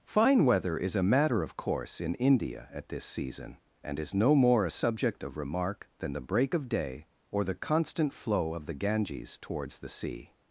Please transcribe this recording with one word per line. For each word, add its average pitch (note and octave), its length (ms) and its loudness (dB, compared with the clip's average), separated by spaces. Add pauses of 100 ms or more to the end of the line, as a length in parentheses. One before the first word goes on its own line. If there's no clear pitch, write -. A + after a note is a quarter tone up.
Fine A#3 400 6
weather F#2 320 4
is E2 180 -2
a F#2+ 80 4
matter B2 380 4
of D#2 140 -4
course C#2 460 -4
in E2+ 140 0
India D2 580 2
at D2 160 -10
this C#2 160 -6
season, B1+ 520 -8 (260)
and D2 160 -4
is D#2 140 -6
no A2+ 220 4
more B2 300 6
a E2 60 -2
subject A#2 520 -2
of C#2 160 -8
remark F2 520 -4 (100)
than D2 140 -4
the C#2 80 -4
break A#2+ 340 -2
of C#3+ 160 -4
day D2+ 380 -4 (240)
or G2+ 120 0
the F2+ 120 -2
constant D#3 580 -2
flow E2+ 420 -2
of D#2 100 -8
the D#2 80 -6
Ganges F#2+ 680 -4
towards C#2+ 380 -6
the C2+ 100 -10
sea. A#1 440 -8 (180)